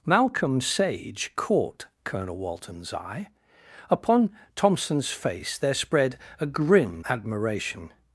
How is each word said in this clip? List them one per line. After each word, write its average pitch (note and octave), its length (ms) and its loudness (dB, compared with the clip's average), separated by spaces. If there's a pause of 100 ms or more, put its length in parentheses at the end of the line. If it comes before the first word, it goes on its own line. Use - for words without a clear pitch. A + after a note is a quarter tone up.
Malcolm F3 560 2
Sage - 760 -2
caught - 500 0 (180)
Colonel F#2+ 320 -4
Walton's F2 560 -8
eye. G2 360 -8 (640)
Upon A3+ 440 4 (200)
Thompson's E3 560 2
face - 480 -6
there C#3 160 0
spread C3+ 420 0 (220)
a D3+ 80 -2
grin D3 600 2
admiration. G#2 840 -4 (220)